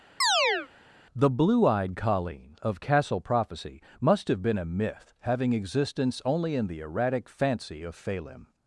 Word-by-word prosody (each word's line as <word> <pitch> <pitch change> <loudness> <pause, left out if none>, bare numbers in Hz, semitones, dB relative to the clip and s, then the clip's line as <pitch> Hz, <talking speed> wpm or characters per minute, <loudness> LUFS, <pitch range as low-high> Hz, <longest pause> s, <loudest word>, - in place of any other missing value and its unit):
The 140 +3 +5
"blue 195 - +4
eyed 95 - +2
colleen" 90 - -3
of 110 -5 -3
Castle 145 0 +2
Prophecy 85 - -3 0.2
must - - +3
have 90 - 0
been 115 -3 +1
a 90 - -6
myth 95 +6 -5
having 125 0 0
existence 130 +4 -1
only 155 +4 0
in 120 -6 0
the 80 -3 -10
erratic 120 +11 -2
fancy 115 - -3
of 85 -1 -10
Phelim. 90 -3 -9
110 Hz, 145 wpm, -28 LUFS, 90-130 Hz, 0.2 s, The